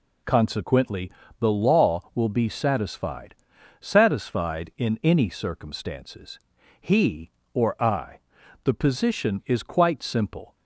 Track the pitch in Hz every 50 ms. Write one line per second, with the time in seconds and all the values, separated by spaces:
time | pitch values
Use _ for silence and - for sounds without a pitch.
0 | _ _ _ _ _ - 143 120 110 - - 107 - - 131 127 127 - 104 92
1 | 92 90 - - - - - _ 117 110 107 104 104 123 156 170 135 90 82 87
2 | - - _ 120 117 110 101 123 117 107 - - - 143 139 120 104 92 - -
3 | - 82 73 - - - - _ _ _ _ _ - - _ _ - - - 202
4 | 226 214 156 110 - - - 98 85 85 80 80 87 - _ - 123 113 110 113
5 | - 160 175 165 120 90 - - - 92 80 _ - 73 - - - 90 73 69
6 | - - - - - - - _ _ _ _ _ _ _ _ _ _ - 185 226
7 | 202 120 80 78 82 _ _ _ _ _ _ 127 117 104 - - 120 113 104 85
8 | - - - _ _ _ _ _ - - - _ _ 139 123 _ - 143 131 -
9 | 233 240 220 - - 113 98 98 _ - 127 113 - - - 180 170 170 156 -
10 | - - - 117 107 - - 98 98 - _ _ _